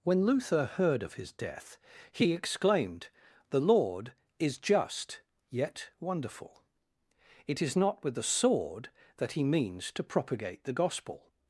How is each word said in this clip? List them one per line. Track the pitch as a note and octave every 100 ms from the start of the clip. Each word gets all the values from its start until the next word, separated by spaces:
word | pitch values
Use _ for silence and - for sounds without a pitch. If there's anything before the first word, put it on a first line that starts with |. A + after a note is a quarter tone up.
When | F3 F#3
Luther | G3 C4+ - D#3+
heard | C3 - F3+ C3
of | F#2
his | - F#2
death | - E2+ C#2 - - - - -
he | - F3+
exclaimed, | E3+ - - F#3+ G3 G2 E2+ - _ - _ _
"The | C#3
Lord | D#3+ A3+ G#2+ F#2 A#2+ _ _ _
is | D3+ -
just, | - G3+ - - - - _ _ _
yet | A#2+ C#3+ - - _
wonderful! | E3+ F3+ A#2 - - - _ _ _ _ _ _ _ - -
It | D3
is | D3+
not | F3+ G3 -
with | D3+
the | A#2+
sword | - - B3 D#3+ D#2 G#2 B2 _ - -
that | C3
he | D#3+
means | C#3 D#3+ G#2+ F2+ -
to | -
propagate | - F3 C3 A2 G2+ -
the | -
gospel!" | B2+ E3+ - - - _ _